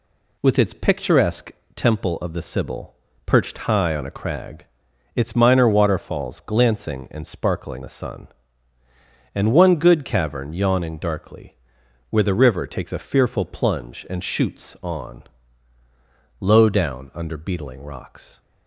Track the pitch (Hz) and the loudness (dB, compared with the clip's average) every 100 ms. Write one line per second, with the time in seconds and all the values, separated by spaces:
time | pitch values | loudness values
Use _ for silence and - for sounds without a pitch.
0 | _ _ _ _ 139 - 113 - - 180 | _ _ _ _ 0 2 0 0 -2 -2
1 | - 160 92 - - _ _ - 123 107 | 2 4 4 -2 -14 _ _ 0 2 2
2 | 92 85 87 85 - 104 71 60 - _ | -2 -4 -6 -6 -6 -6 -4 -8 -10 _
3 | _ _ - 127 - - - 104 87 76 | _ _ 2 2 2 -8 -2 0 0 -2
4 | 65 - 87 71 52 82 _ _ _ _ | -6 -8 -6 -6 -10 -16 _ _ _ _
5 | _ - 113 120 117 131 120 104 101 92 | _ -4 -2 4 4 6 4 4 4 2
6 | - 78 65 - - 110 120 107 - 67 | -2 -6 -6 -10 -4 2 2 0 -6 -10
7 | 64 78 78 - 104 87 - 64 65 - | -10 -10 -10 -4 -2 -2 -6 -10 -10 -10
8 | 67 50 - _ _ _ _ _ _ _ | -10 -10 -18 _ _ _ _ _ _ _
9 | _ _ _ 101 107 131 185 165 170 165 | _ _ _ 0 2 6 6 6 4 2
10 | 139 101 78 69 71 85 98 92 82 80 | 0 -2 -2 -4 -8 -2 0 0 -2 -4
11 | 87 78 - - - _ _ _ _ _ | -6 -6 -10 -18 -18 _ _ _ _ _
12 | _ 107 101 95 127 92 67 - - 85 | _ 0 2 4 4 4 -4 -6 -6 -8
13 | - 135 123 - 90 - 117 76 58 - | 0 2 2 0 -4 0 0 0 -6 -16
14 | - 90 - - 117 - - - 90 80 | -8 -6 -4 -2 -2 -4 -18 -10 -8 -8
15 | 58 60 - _ _ _ _ _ _ _ | -8 -14 -20 _ _ _ _ _ _ _
16 | _ _ _ _ 95 110 110 98 78 64 | _ _ _ _ 4 6 6 4 -2 -4
17 | 67 80 82 76 80 87 71 65 71 69 | -12 -8 -6 -6 -6 -6 -6 -12 -12 -12
18 | - - - - _ _ | -14 -20 -20 -20 _ _